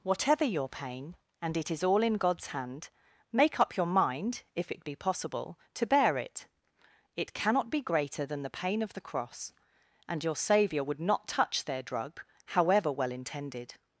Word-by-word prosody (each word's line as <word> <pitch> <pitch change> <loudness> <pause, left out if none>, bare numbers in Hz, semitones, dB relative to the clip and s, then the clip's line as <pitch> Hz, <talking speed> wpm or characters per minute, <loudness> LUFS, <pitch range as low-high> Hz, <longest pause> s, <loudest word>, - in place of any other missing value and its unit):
Whatever 275 - +3
your 160 - 0
pain, 135 +5 -9 0.3
and 165 -1 -3
it 160 -2 -2
is 165 0 -3
all 190 +3 +5
in 225 -1 +3
God's 180 -4 0
hand, 130 +5 -7 0.4
make 285 +6 +4
up - - +3
your 180 - +3
mind, 190 - +1
if 175 +1 -4
it - - -7
be 145 -2 -7
possible, 185 0 -4 0.2
to 235 - 0
bear 280 +2 +5
it. - - -6 0.7
It - - -4
cannot 265 -4 +2
be 300 +2 0
greater 150 - -1
than 145 0 -5
the 135 - -5
pain 190 +8 -2
of 220 - -4
the - - -9
cross, - - -6 0.5
and 165 -3 -4
your 160 -1 0
Saviour 205 -6 +4
would 145 +1 -4
not 195 +6 +1
touch - - +1
their 130 -3 -4
drug, 125 +7 -6 0.2
however 180 -1 +4
well 130 -2 -1
intended. 125 -1 -8
170 Hz, 180 wpm, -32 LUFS, 140-210 Hz, 0.7 s, all